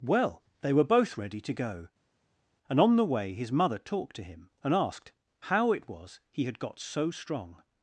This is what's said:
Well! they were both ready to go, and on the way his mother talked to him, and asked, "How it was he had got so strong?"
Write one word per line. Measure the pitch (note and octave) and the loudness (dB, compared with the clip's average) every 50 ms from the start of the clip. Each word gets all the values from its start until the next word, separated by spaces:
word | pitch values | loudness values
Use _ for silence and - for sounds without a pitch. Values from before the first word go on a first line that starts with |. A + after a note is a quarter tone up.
| C3 | 0
Well! | A#2+ F#3 A#3+ B3+ - F2 - _ _ _ _ | 2 2 2 2 0 -4 -8 _ _ _ _
they | - C#3 | -2 2
were | C#3 D3 D3 | 4 4 6
both | C#3+ A3+ A#3+ A#3+ - - | 6 6 4 4 2 -4
ready | A#2 G2+ G2+ G#2+ G#2+ | -8 -8 -6 -8 -8
to | - - | -6 -6
go, | C#3 - B2+ A2+ G2 E2+ E2+ - _ _ _ _ _ _ _ _ _ _ _ _ _ _ _ _ | -6 -4 -6 -6 -6 -10 -12 -16 _ _ _ _ _ _ _ _ _ _ _ _ _ _ _ _
and | C#3 C3+ | 4 6
on | F#3 A3+ A#3+ | 6 6 6
the | A3+ A3+ | 4 4
way | F3 C3+ A2 G2+ G2 F#2 | 2 0 -2 -2 -4 -6
his | G#2 B2 A2 | -6 -4 0
mother | B2+ D3+ F#3 E3+ A#2+ - | 2 2 2 2 0 -4
talked | _ - G#3 F#3+ - - - | _ -6 -6 -6 -6 -8 -12
to | - | -14
him, | F#2+ E2 E2 D#2+ F2 _ _ _ | -12 -12 -14 -18 -20 _ _ _
and | - C3+ | -2 0
asked, | D#3+ G3 D#3+ G2 - - _ - _ _ _ _ _ _ - - | 0 2 0 -2 -4 -10 _ -20 _ _ _ _ _ _ -4 -2
"How | F#3 G#3 A#3 A#3 | 0 2 2 2
it | G#3 - - - | 0 -2 -4 -12
was | G2 D#2+ E2+ F2 - - _ _ | -14 -14 -16 -18 -20 -20 _ _
he | _ - C3+ | _ -4 -4
had | B2+ A2+ - | -4 -4 -6
got | C#3+ A2 - - | -8 -8 -8 -10
so | - - - D3+ D#3 E3+ | -14 -6 -4 -2 -2 -2
strong?" | E3+ - - - D#3+ B2 F#2 F2 E2+ - _ _ _ _ | -4 -8 -10 -8 -8 -8 -8 -12 -18 -20 _ _ _ _